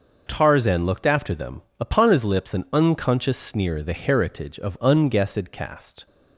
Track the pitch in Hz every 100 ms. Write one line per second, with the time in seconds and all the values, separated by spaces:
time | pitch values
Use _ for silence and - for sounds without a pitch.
0 | _ _ - - 151 143 113 87 87 92
1 | 143 143 - 80 62 65 _ _ - -
2 | 233 160 110 95 - 95 - 147 165 160
3 | - 127 - 127 - 107 92 76 76 82
4 | - 135 85 - 71 - 101 92 123 151
5 | 151 107 98 - 90 - 82 - - -
6 | - _ _